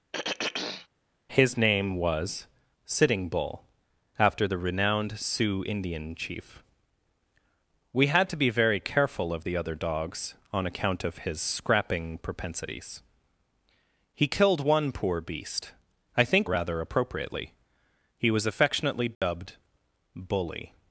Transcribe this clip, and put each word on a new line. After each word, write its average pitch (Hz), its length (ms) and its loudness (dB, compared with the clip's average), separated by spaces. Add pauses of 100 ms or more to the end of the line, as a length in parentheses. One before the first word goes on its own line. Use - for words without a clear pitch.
(1300)
His 131 260 4
name 101 380 2
was 85 540 -2 (360)
'Sitting 101 440 2
Bull,' 80 360 -2 (540)
after 104 300 4
the 92 100 0
renowned 104 580 0
Sioux 101 480 -2
Indian 85 520 -4
chief. - 480 -12 (1300)
We 135 160 6
had 180 220 4
to 165 60 -6
be 139 140 4
very 110 300 4
careful 101 520 0
of 82 120 -4
the 90 120 -2
other 82 200 -2
dogs 80 600 -4 (180)
on 95 100 0
account 90 400 -2
of - 240 -6
his 78 140 -6
'scrapping' 82 760 -2
propensities. - 840 -8 (1120)
He 147 120 2
killed 185 380 4
one 151 260 4
poor 90 300 -2
beast - 520 -10 (440)
I 123 80 4
think 196 260 2
rather 87 340 0
appropriately. - 720 -4 (600)
He 117 140 2
was 110 160 2
affectionately 123 640 0
dubbed 90 480 -4 (580)
'Bully.'" 87 600 -4 (160)